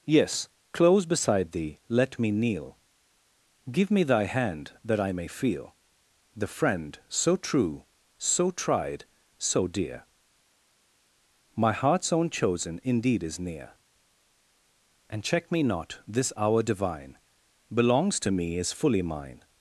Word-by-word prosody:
Yes, - - +3 0.2
close 180 +3 +6
beside 105 - +2
thee 80 -4 -6
let 125 +2 +2
me 110 -3 +1
kneel 110 -1 -2 0.9
Give 195 - +1
me 200 -3 +5
thy 125 -9 +3
hand, 100 - -3
that 110 -2 +1
I 95 -1 -1
may 85 -2 -6
feel - - -4 0.6
The - - -3
friend 75 -3 -2
so 170 +2 +3
true 75 - -1 0.4
so 180 +1 +3
tried 70 - -2 0.3
so - - +1
dear, - - -6 1.5
My 110 0 +3
heart's 145 - +2
own 165 0 +2
chosen 85 - -2
indeed 120 -5 +1
is 80 +1 -6
near; 80 -8 -9 1.4
And 110 -1 -8
check 170 +5 -1
me 165 -3 +2
not 100 - -3
this 125 +5 0
hour 110 +2 +3
divine 90 - -4 0.6
Belongs 125 - +4
to 105 - -1
me 85 -2 -2
is 90 -1 0
fully 95 - +2
mine. 75 -7 -9
110 Hz, 130 wpm, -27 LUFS, 85-130 Hz, 1.5 s, close